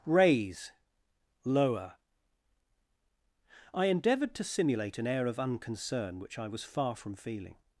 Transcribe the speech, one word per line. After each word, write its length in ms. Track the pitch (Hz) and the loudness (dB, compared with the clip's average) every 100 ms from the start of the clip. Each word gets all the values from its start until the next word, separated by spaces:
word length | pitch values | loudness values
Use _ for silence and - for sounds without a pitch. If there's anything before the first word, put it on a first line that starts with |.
| - | 4
"Raise!" 640 | 170 185 131 101 87 - _ _ _ _ _ _ _ | 6 8 6 0 -10 -16 _ _ _ _ _ _ _
"Lower!" 520 | 127 139 139 107 90 - _ _ _ _ _ _ _ _ _ _ _ _ _ _ _ - - | 0 2 2 0 -6 -16 _ _ _ _ _ _ _ _ _ _ _ _ _ _ _ -20 -10
I 140 | 185 | 0
endeavoured 480 | 190 180 220 269 277 | 2 4 4 2 0
to 100 | - | -4
simulate 540 | 214 - 160 113 104 110 | -4 2 2 2 -2 -4
an 80 | |
air 220 | 117 131 123 | -2 0 -2
of 100 | 117 | -2
unconcern 800 | 131 117 - 110 - 127 98 90 | -2 -4 -6 -8 -4 -4 -4 -8
which 220 | 95 - | -10 -8
I 80 | 110 | -8
was 160 | 107 | -8
far 320 | - - 131 | -6 -4 -2
from 180 | 113 104 | -4 -10
feeling. 440 | 101 113 107 90 82 _ _ | -10 -8 -10 -10 -16 _ _